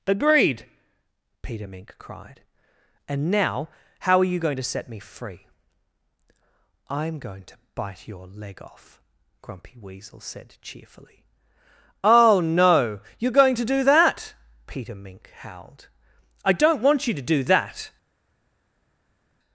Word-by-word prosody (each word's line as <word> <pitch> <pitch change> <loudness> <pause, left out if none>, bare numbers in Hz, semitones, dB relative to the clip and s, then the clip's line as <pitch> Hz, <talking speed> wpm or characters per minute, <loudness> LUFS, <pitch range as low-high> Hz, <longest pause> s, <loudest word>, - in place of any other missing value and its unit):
"Agreed!" 195 - +2 0.8
Peter 105 -3 -10
Mink 95 0 -18
cried. - - -18 0.7
"And 145 +3 -4
now, 190 -6 -1 0.3
how 185 0 +3
are - - +3
you 180 -1 -3
going 155 -4 -3
to 130 - -8
set - - -6
me 110 -3 -13
free?" 105 -3 -15 1.4
"I'm 155 +2 -6
going 95 -5 -14
to - - -23 0.2
bite 95 -1 -10
your 95 -4 -14
leg 100 0 -16
off," - - -23 0.4
Grumpy 95 +7 -17
Weasel 95 -1 -17
said - - -14
cheerfully. - - -19 0.8
"Oh, 225 -1 +6
no! 165 - +2 0.2
You're 250 +2 -3
going 265 -1 +5
to 240 0 -4
do 270 +2 -1
that!" 315 +5 +3 0.3
Peter 120 -4 -11
Mink 95 -1 -19
howled. - - -18 0.6
"I 195 - +3
don't 305 - +2
want 280 0 +2
you 230 - -1
to 140 - -8
do 140 +1 -1
that!" - - -1
150 Hz, 130 wpm, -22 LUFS, -, 1.4 s, Oh